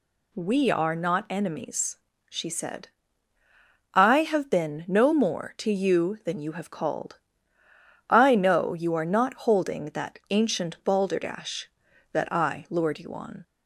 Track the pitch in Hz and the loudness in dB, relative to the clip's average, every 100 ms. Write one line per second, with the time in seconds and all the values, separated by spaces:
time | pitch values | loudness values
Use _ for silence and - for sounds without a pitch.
0 | _ _ _ - 170 269 247 - 160 165 | _ _ _ -8 -2 2 2 2 -2 -2
1 | 175 180 - 190 202 151 - - - - | 0 -2 -2 -4 -4 -4 -8 -6 -6 -8
2 | _ _ _ - 165 - 156 - - _ | _ _ _ -10 -8 -6 -8 -10 -16 _
3 | _ _ _ _ _ _ _ _ _ 190 | _ _ _ _ _ _ _ _ _ 6
4 | 202 277 311 311 285 180 156 147 170 190 | 6 6 2 -2 0 0 0 -6 0 4
5 | 269 320 196 139 - - 220 202 190 175 | 4 4 2 0 -8 -6 -4 0 2 2
6 | 170 214 - 151 151 165 - - 156 - | 2 -4 -6 -6 -6 -8 -14 -4 -4 -4
7 | - - _ _ _ _ _ _ _ _ | -10 -16 _ _ _ _ _ _ _ _
8 | - 220 277 233 185 165 - 170 170 165 | 2 6 6 6 4 2 0 -4 -2 -2
9 | 160 202 - - - 202 165 160 147 - | 0 0 0 -2 2 2 2 -6 -8 -8
10 | - - _ 202 220 - 175 - - 190 | -8 -12 _ 0 0 -2 -6 -4 0 0
11 | 196 - - - - - - _ _ _ | 0 -2 -6 -10 -10 -12 -14 _ _ _
12 | _ 160 - 180 151 139 - 175 160 147 | _ -4 -2 -2 -2 -4 -6 -2 -2 -4
13 | 170 - - - 170 _ | -10 -14 -14 -16 -20 _